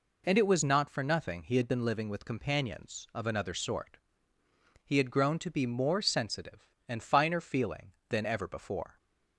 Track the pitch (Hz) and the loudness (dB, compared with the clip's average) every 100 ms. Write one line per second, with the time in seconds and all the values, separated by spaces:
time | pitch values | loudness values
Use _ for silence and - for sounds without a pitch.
0 | _ _ - 202 196 180 143 139 143 - | _ _ 2 4 4 4 4 2 2 -4
1 | 135 160 - 87 80 123 120 123 117 110 | 0 0 0 -8 0 0 2 0 0 -2
2 | 107 101 - 113 - 143 127 80 - - | -4 -6 -6 -6 -2 -2 -2 -8 -12 -16
3 | - - 113 110 92 85 - 95 - - | -10 -6 -2 -2 -2 -6 -4 -4 -6 -18
4 | _ _ _ _ _ _ _ _ _ 139 | _ _ _ _ _ _ _ _ _ 2
5 | 131 139 139 160 180 156 123 120 135 190 | 2 2 2 0 -4 -2 -2 0 0 2
6 | - 151 113 - - - _ _ - 117 | 0 0 -2 -6 -10 -18 _ _ -8 -8
7 | - 143 156 175 - 135 107 78 - _ | 2 4 4 0 -2 -2 0 -4 -12 _
8 | _ 110 107 113 90 80 - 98 - _ | _ -2 0 -2 -4 -8 -6 -6 -6 _
9 | _ _ _ | _ _ _